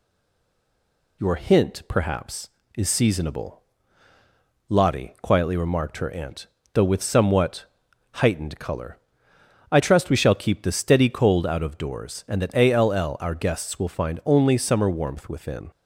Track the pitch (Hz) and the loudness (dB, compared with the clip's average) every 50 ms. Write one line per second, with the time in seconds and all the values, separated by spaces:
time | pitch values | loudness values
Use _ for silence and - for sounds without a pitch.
0 | _ _ _ _ _ _ _ _ _ _ _ _ _ _ _ _ _ _ _ _ | _ _ _ _ _ _ _ _ _ _ _ _ _ _ _ _ _ _ _ _
1 | _ _ _ _ 107 95 87 80 - - 190 170 101 - - - - _ - - | _ _ _ _ -2 -2 -2 -2 2 4 4 4 4 2 -6 -16 -14 _ -4 -4
2 | 80 - 71 - - - - - - _ _ _ _ _ _ - 95 - - - | -2 -2 -8 -8 -10 -12 -14 -14 -16 _ _ _ _ _ _ -4 -4 -2 0 2
3 | 123 110 95 92 85 78 67 64 53 - - _ _ _ _ _ _ _ _ _ | 2 2 2 0 -4 -4 -6 -8 -10 -10 -16 _ _ _ _ _ _ _ _ _
4 | _ _ _ _ _ _ _ _ _ _ _ _ _ _ 104 101 95 90 - 65 | _ _ _ _ _ _ _ _ _ _ _ _ _ _ 2 2 2 2 0 -4
5 | 65 - - _ - - 104 90 85 82 92 87 85 85 90 85 78 76 - - | -12 -12 -16 _ 0 2 2 2 2 0 -2 -2 -2 -2 -2 -4 -4 -6 -6 -8
6 | 92 - - 87 76 65 - - - _ _ _ _ _ _ - 101 92 95 92 | -8 -8 -6 -8 -10 -10 -14 -16 -20 _ _ _ _ _ _ 2 2 2 2 -2
7 | - - - 123 107 101 98 95 87 82 - - - _ _ _ _ _ _ _ | -2 0 2 2 4 4 4 2 2 0 -6 -14 -20 _ _ _ _ _ _ _
8 | _ _ _ - - 120 95 76 78 76 - _ - - 78 60 60 62 - _ | _ _ _ 0 0 0 0 0 -8 -10 -10 _ -8 -8 -8 -8 -10 -14 -18 _
9 | _ _ _ _ _ _ _ _ _ _ _ _ _ _ 151 147 - - 190 175 | _ _ _ _ _ _ _ _ _ _ _ _ _ _ 2 2 4 6 4 2
10 | - - 139 - - 123 98 - - 113 101 - - 90 - - - - 139 131 | 4 2 0 4 4 4 2 2 0 -4 -4 -2 -4 -4 -4 -4 2 4 4 4
11 | 131 120 - - 127 104 92 90 85 85 82 82 80 76 73 _ 80 71 65 55 | 4 2 2 2 4 4 4 4 0 -2 -4 -4 -4 -6 -8 _ -10 -8 -8 -10
12 | 55 73 - - - - 110 95 92 90 - 127 123 127 120 117 113 110 98 98 | -12 -14 -16 -18 -10 -6 -4 -4 -4 -2 2 2 4 4 4 2 2 2 0 -2
13 | 85 73 69 - 85 85 85 82 - 92 82 - - - - - 98 85 - - | -2 -4 -6 -6 -6 -6 -6 -2 -4 -4 -4 -4 -8 -12 -6 -6 -6 -6 -4 -4
14 | 87 80 82 90 _ 151 143 143 135 135 131 120 - - 123 107 104 98 87 80 | -4 -4 -4 -6 _ 2 4 4 4 4 2 0 2 0 0 2 2 0 0 -2
15 | 80 69 67 76 - - 82 76 - - 69 57 50 - _ _ _ | -4 -6 -6 -10 -10 -10 -12 -10 -8 -10 -10 -10 -12 -16 _ _ _